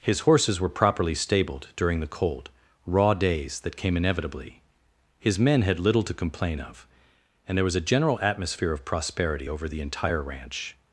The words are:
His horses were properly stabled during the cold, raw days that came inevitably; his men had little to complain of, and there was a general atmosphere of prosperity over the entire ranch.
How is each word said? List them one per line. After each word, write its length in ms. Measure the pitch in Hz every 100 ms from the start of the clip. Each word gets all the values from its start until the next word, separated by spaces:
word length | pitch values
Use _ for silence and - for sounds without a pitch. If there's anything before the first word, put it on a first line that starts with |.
His 200 | - 101
horses 380 | - 156 - 90
were 100 | 90
properly 440 | - 104 101 85
stabled 540 | 80 - 98 85 69 -
during 240 | - 87 82
the 80 | 78
cold, 420 | - 87 65 - _ _ _ -
raw 260 | 92 104
days 460 | 98 92 82 69 -
that 160 | - -
came 180 | 95
inevitably; 680 | 87 92 87 78 65 - - _ _ _ _ _ _
his 180 | 117 92
men 240 | 127 147
had 180 | 95 87
little 220 | 92 113
to 120 | 104
complain 460 | - 85 - 87 76
of, 280 | 62 - - _ _ _ _ _ -
and 80 |
there 140 | 95 95
was 60 |
a 120 | 87 82
general 320 | 127 156 127
atmosphere 520 | 101 101 87 - 87
of 120 | 76
prosperity 680 | - 85 - - 85 71 67
over 200 | 76 80
the 140 | 76
entire 420 | 71 - 92 82
ranch. 540 | 69 67 64 - - - _